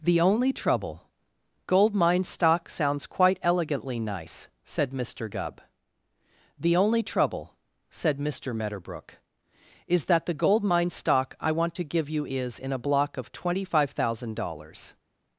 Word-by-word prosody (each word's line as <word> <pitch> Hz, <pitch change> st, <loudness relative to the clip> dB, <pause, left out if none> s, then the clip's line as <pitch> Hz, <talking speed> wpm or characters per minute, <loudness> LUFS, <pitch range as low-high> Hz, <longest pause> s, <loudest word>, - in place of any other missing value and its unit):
The 170 Hz, +1 st, +4 dB
only 215 Hz, +10 st, +4 dB
trouble" -, -, -2 dB, 0.6 s
"Gold 200 Hz, +3 st, +5 dB
mine 180 Hz, -1 st, +4 dB
stock 170 Hz, -1 st, +2 dB
sounds 145 Hz, -2 st, -1 dB
quite 185 Hz, 0 st, +3 dB
elegantly 150 Hz, -8 st, 0 dB
nice," 100 Hz, -7 st, -7 dB
said 140 Hz, -3 st, -2 dB
Mister 125 Hz, -3 st, -5 dB
Gubb. 100 Hz, -2 st, -6 dB, 1.0 s
"The 170 Hz, +1 st, +2 dB
only 220 Hz, +5 st, +4 dB
trouble," -, -, -1 dB, 0.3 s
said 155 Hz, -4 st, -1 dB
Mister 145 Hz, -3 st, -4 dB
Medderbrook, 105 Hz, -4 st, -7 dB, 0.7 s
"is 175 Hz, -3 st, +2 dB
that 170 Hz, -3 st, +3 dB
the 170 Hz, -5 st, -3 dB
gold 200 Hz, +6 st, +4 dB
mine 175 Hz, -3 st, +2 dB
stock 130 Hz, -5 st, 0 dB
I 160 Hz, -, +1 dB
want 165 Hz, +1 st, 0 dB
to 170 Hz, -4 st, -6 dB
give 160 Hz, -3 st, 0 dB
you 150 Hz, -1 st, -2 dB
is 130 Hz, -2 st, -4 dB
in 135 Hz, +1 st, -5 dB
a 130 Hz, -1 st, -4 dB
block 145 Hz, 0 st, +1 dB
of 125 Hz, -2 st, -7 dB
twenty 180 Hz, +7 st, -2 dB
five 155 Hz, -6 st, +2 dB
thousand 115 Hz, -4 st, -3 dB
dollars. 75 Hz, -4 st, -8 dB
155 Hz, 150 wpm, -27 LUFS, 130-175 Hz, 1.0 s, Gold